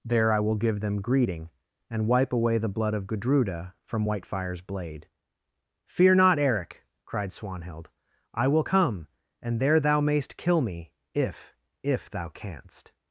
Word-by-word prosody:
There 115 -2 +3
I 105 - +3
will 105 +1 +1
give 110 -1 0
them 105 -1 -2
greeting, 95 -8 0 0.4
and 110 -1 -2
wipe 125 +2 +3
away 115 -1 +2
the 110 0 -1
blood 110 +2 -1
of 100 -3 -3
Gudruda 100 -6 -1
from 110 -2 -2
Whitefire's 95 -3 -4
blade." 85 -5 -8 0.8
"Fear 185 +1 +5
not, 185 -4 +6
Eric," 115 -11 -1 0.2
cried 100 -2 -4
Swanhild, 90 -6 -7 0.4
"I 125 +3 +1
will 155 +2 +4
come, 150 - +1 0.3
and 120 -1 -3
there 150 +5 +4
thou 150 0 +3
mayst 150 -1 0
kill 175 -2 +2
me, 85 - -5 0.2
if - - -3 0.3
if - - -2
thou 85 -1 -6
canst." 80 -4 -10
110 Hz, 155 wpm, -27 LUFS, 95-130 Hz, 0.8 s, not